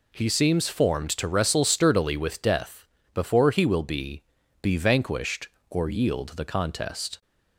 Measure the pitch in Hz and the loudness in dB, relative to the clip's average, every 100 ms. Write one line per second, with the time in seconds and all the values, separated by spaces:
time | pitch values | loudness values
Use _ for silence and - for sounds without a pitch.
0 | _ - 113 - 151 165 - - 120 76 | _ -4 -2 2 2 2 -2 2 2 2
1 | 78 - 85 95 110 156 143 - 165 101 | -2 -4 0 2 2 2 2 4 4 4
2 | 76 73 80 - 110 78 - - _ _ | 0 -2 -4 -2 0 0 -2 -18 _ _
3 | _ - 92 117 143 160 165 87 76 73 | _ -6 2 4 4 4 2 0 -2 -4
4 | 67 71 _ _ _ _ 101 87 95 131 | -6 -12 _ _ _ _ -2 2 2 2
5 | 127 64 - - - _ _ 90 80 87 | 0 -4 -4 -8 -12 _ _ -4 -2 0
6 | 120 67 - 80 80 98 82 - - - | 0 -2 -6 -8 -4 -2 -4 -4 -8 -8
7 | - - _ _ _ | -10 -12 _ _ _